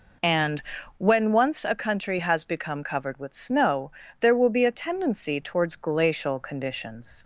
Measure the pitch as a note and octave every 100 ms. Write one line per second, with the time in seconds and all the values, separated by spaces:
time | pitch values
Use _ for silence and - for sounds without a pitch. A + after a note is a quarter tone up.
0 | _ _ E3+ D#3+ D3+ D3 - - - _
1 | F#3 A3+ G#3+ G#3+ C4+ D#4 - A3 A3+ G3+
2 | G3+ F#3 F3 E3 - E3 - C#3+ D3 C#3
3 | C3+ C3 C#3 - - C4 A3 C#3 C#3 -
4 | - _ A#3 A#3+ B3 A3+ A#3+ A#3+ D#4+ F4+
5 | F4+ G#3 - C#3+ - F3+ E3+ - E3 D3+
6 | E3 D3+ D3 C3+ - C#3+ C3+ - A#2 A2+
7 | - -